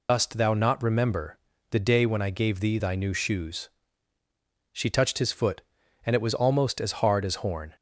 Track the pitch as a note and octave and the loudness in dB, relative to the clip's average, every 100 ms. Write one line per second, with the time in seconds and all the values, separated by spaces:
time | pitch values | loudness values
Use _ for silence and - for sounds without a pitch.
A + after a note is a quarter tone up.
0 | - B2 - A2 A2 G#2+ A2+ C3 A#2+ A2+ | 0 0 0 0 2 4 2 2 2 2
1 | B2 F2+ D2+ - _ _ _ A2+ G2 A#2+ | 2 -2 -6 -14 _ _ _ -2 2 4
2 | A#2 G#2+ G2 F#2 A2 F#2+ G#2+ A2 G2 F#2+ | 4 0 -2 0 -2 0 0 0 -2 -2
3 | G2 F#2 - G2 D#2+ - - _ _ _ | -2 -2 -2 -4 -4 -10 -14 _ _ _
4 | _ _ _ _ _ _ _ - A#2 - | _ _ _ _ _ _ _ -6 -2 2
5 | C3 - C3 - G#2+ - _ _ _ _ | 0 0 -4 0 -2 -2 _ _ _ _
6 | - A#2+ A2+ - B2+ C#3 C3+ - G#2+ - | -2 0 0 0 2 2 0 -2 -6 0
7 | A2 G2+ F#2+ - G2+ E2 D#2 - | 2 2 0 -4 -4 -6 -10 -16